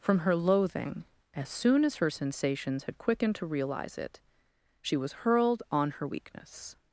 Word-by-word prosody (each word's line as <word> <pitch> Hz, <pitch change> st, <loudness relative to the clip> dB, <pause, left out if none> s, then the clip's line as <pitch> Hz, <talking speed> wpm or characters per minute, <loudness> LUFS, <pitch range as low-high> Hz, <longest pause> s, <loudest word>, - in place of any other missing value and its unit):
From 200 Hz, -2 st, +4 dB
her 175 Hz, +1 st, +3 dB
loathing, 185 Hz, +1 st, +1 dB, 0.3 s
as 140 Hz, -1 st, -6 dB
soon 260 Hz, -, +4 dB
as 295 Hz, -, -1 dB
her 165 Hz, -, +2 dB
sensations 140 Hz, -1 st, -3 dB
had -, -, -8 dB
quickened 230 Hz, -2 st, +1 dB
to 180 Hz, -, -6 dB
realize 140 Hz, -4 st, -4 dB
it, -, -, -9 dB, 0.6 s
she 150 Hz, -, 0 dB
was 135 Hz, +1 st, -6 dB
hurled 235 Hz, 0 st, +4 dB
on 145 Hz, 0 st, +2 dB
her 145 Hz, -, -6 dB
weakness. 140 Hz, -, -11 dB
170 Hz, 165 wpm, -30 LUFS, 140-230 Hz, 0.6 s, From